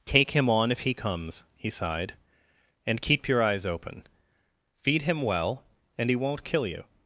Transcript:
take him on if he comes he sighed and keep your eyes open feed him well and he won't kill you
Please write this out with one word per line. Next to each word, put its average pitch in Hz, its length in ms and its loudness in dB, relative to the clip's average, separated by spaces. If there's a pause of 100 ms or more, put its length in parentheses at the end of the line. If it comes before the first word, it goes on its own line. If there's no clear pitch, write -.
take 139 260 4
him 135 180 4
on 113 220 2
if 123 100 -4
he 131 120 0
comes 85 500 -4 (120)
he - 140 -6
sighed 85 440 -4 (720)
and 113 180 -2
keep - 280 0
your 123 140 4
eyes 101 220 2
open - 400 -6 (800)
feed 147 200 2
him 156 200 0
well 98 400 0 (360)
and 120 120 0
he 123 60 4
won't 139 280 -4
kill 139 220 0
you 85 180 -8 (200)